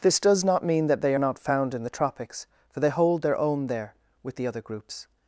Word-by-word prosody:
This 185 -4 +5
does 200 -2 +4
not 185 -2 +2
mean 160 -2 +1
that 145 -2 +2
they 140 -1 +2
not 135 -2 0
found 135 -2 -1
in 120 -2 -6
the 120 - -6
tropics - - -5 0.3
for - - -9
they 150 0 +3
hold 170 +1 +2
their 145 - +1
own 145 -3 -1
there 115 -3 -6 0.3
with 130 -1 -10
the 125 -2 -4
other 115 -1 -7
groups. 110 -1 -12
140 Hz, 240 wpm, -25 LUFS, 125-160 Hz, 0.3 s, This